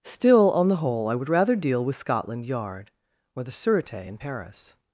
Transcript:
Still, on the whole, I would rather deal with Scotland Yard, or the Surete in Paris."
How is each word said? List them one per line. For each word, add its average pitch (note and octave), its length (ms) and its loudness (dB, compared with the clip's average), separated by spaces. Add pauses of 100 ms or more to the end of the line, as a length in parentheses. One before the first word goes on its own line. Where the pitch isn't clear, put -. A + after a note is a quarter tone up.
Still, A3+ 500 6
on F3+ 140 4
the F#3+ 100 2
whole, A#2+ 300 -2
I A2+ 80 0
would C3 140 -4
rather G3 260 2
deal C3 300 0
with C3+ 100 -2
Scotland A#2 520 -4
Yard, G#2 460 -8 (440)
or B2+ 80 -8
the B2+ 80 -10
Surete D3 560 -2
in G2+ 140 -14
Paris." A#2 580 -12 (180)